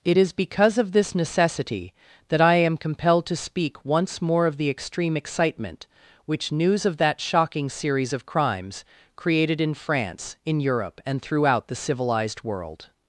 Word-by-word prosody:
It 175 +1 +3
is 190 -3 +5
because 205 +5 +2
of 215 -7 +1
this 205 -2 +3
necessity 145 - -1 0.4
that 160 0 +2
I 170 +1 +8
am 165 -2 +3
compelled 165 +2 +2
to 175 - -3
speak 165 -1 -5
once 165 +7 0
more 170 0 +3
of 160 -3 0
the 150 -1 -1
extreme 160 +4 -3
excitement 145 - -3 0.4
which 155 0 -3
news 185 +7 +2
of 175 -7 0
that 155 -2 +2
shocking 160 -4 +1
series 135 -1 -2
of 130 - -5
crimes 100 - -2 0.3
created 160 -1 +1
in 155 -1 0
France, 130 - -4
in 155 -1 0
Europe 120 -9 -2
and 135 0 -3
throughout 140 -7 +1
the 125 - -8
civilized 120 -6 -2
world. 90 -8 -9
155 Hz, 165 wpm, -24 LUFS, 130-170 Hz, 0.4 s, I